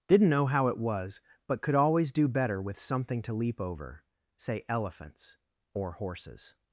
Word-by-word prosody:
Didn't 195 +1 +8
know 140 -2 +4
how 135 -1 +3
it 120 - 0
was, 100 -4 -4 0.3
but - - -2
could 150 -1 +1
always 155 +2 +5
do 150 +2 +4
better 125 -7 0
with 100 +1 -7
something 130 -2 -2
to 115 - -6
leap 115 0 -2
over, 80 -5 -8 0.3
say - - -5
elephants 100 -10 -6 0.4
or 95 -4 -4
horses. 90 -1 -10
115 Hz, 170 wpm, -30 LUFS, 95-140 Hz, 0.4 s, Didn't